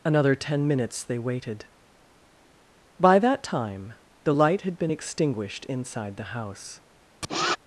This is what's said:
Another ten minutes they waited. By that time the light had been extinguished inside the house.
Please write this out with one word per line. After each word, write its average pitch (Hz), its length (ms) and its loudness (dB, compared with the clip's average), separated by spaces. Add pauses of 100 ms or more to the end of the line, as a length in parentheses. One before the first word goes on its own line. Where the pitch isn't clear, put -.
Another 147 300 4
ten 143 340 0
minutes 131 360 0
they 120 160 -4
waited. 123 460 -6 (1300)
By 185 200 8
that 254 240 2
time 107 500 -4 (300)
the 151 100 2
light 151 300 4
had 185 160 -6
been 160 140 -2
extinguished 135 720 -4
inside 123 520 -6
the 110 180 -12
house. 107 480 -10 (840)